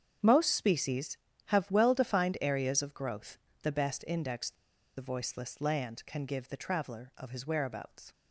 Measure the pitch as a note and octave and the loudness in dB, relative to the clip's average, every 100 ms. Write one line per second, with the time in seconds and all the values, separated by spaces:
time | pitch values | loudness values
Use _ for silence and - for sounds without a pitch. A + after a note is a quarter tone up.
0 | _ _ G#3 C#4 E4 - G#3+ D#3+ - B2+ | _ _ 6 6 6 2 2 2 0 -2
1 | D3 - _ _ - G3+ F#3 G3 A#3+ B3+ | -4 -12 _ _ 0 0 4 4 6 4
2 | B3 F#3+ F3+ F#3 C#3+ C#3 C3 C#3 C#3+ - | 2 2 2 0 0 0 2 0 -2 -6
3 | C3+ G#2+ - - _ _ D#3 D3 C#3 - | -6 -6 -10 -18 _ _ -2 0 -2 -4
4 | - E3+ C#3 A#2+ - _ _ _ _ - | -4 -4 -2 -4 -8 _ _ _ _ -12
5 | B2+ B2+ - - B2+ - D3 D#3 B2 A2+ | -6 -4 -4 -6 -8 -2 0 0 -4 -10
6 | - D3 C3+ C3+ B2 D3 - F3+ C#3 A2+ | -8 -6 -4 -6 -6 -10 -4 -4 -4 -10
7 | B2+ - C3 B2+ C3+ D#3+ C3 A2 - - | -12 -14 -10 -8 -2 -2 -2 -4 -10 -16
8 | - _ _ | -20 _ _